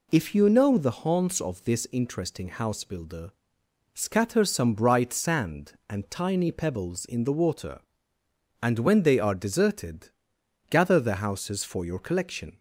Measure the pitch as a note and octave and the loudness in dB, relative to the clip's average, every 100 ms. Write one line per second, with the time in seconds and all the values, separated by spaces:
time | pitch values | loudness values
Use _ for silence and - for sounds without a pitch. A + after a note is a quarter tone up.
0 | _ D#3+ - G3+ G3+ A3+ C#4 A#3+ C3 - | _ 0 2 2 6 6 6 4 2 -2
1 | D#3 F3+ F3+ - E2+ F#2+ - A#2 - B2+ | -2 0 0 -4 -6 -6 -2 -2 -2 -4
2 | A#2+ - F#2 - F2+ - A2+ G#2 - F#2 | -4 -6 -10 -10 -12 -6 -6 -6 -10 -12
3 | E2 E2 E2+ _ _ _ _ _ _ - | -10 -12 -14 _ _ _ _ _ _ -10
4 | - G#3+ A3+ A#3 G3+ - B2 G2+ A#2+ B2 | 0 0 2 2 2 2 2 4 4 4
5 | B2 - - D#3+ F#2 D2 D2 _ - G2+ | 2 -4 -2 -2 -2 -8 -14 _ -10 -8
6 | - - F3+ F#3 E3+ - D#3+ A#2+ F2+ F2+ | -8 -6 -2 0 -2 -2 -4 -4 -6 -8
7 | - A#2+ A#2+ D3 E3+ - D#2 C2+ _ _ | -6 -2 -2 0 0 -2 -10 -12 _ _
8 | _ _ _ _ _ _ A#2+ A2+ C3+ G#3+ | _ _ _ _ _ _ -2 0 4 4
9 | D#3 B2+ G#2 F#2 G#2 B2+ G#3 G3+ F2 D#2+ | 4 4 2 -2 -2 0 0 0 -12 -14
10 | - _ _ _ _ _ _ D3+ F#3 F3+ | -18 _ _ _ _ _ _ 2 4 4
11 | A2+ F#2+ G#2 G2 - G2+ - F#2+ F2 F#2 | 2 -2 -2 -4 -6 -8 -6 -6 -6 -8
12 | - F3+ F3+ - D#2 _ | -4 -4 -4 -10 -12 _